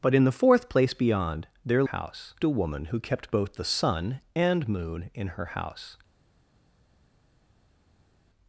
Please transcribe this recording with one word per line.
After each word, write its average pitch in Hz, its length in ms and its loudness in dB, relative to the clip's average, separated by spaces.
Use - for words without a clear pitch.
But 135 140 4
in 135 80 8
the 131 80 6
fourth 254 380 4
place 131 240 2
beyond 92 540 0
there 123 180 2
house - 580 -8
a 165 60 2
woman 80 360 -2
who 113 140 -4
kept - 320 -6
both 101 240 -2
the - 100 -8
sun 113 560 -2
and 175 340 0
moon 87 440 -4
in 98 160 -6
her 87 180 -8
house. - 500 -10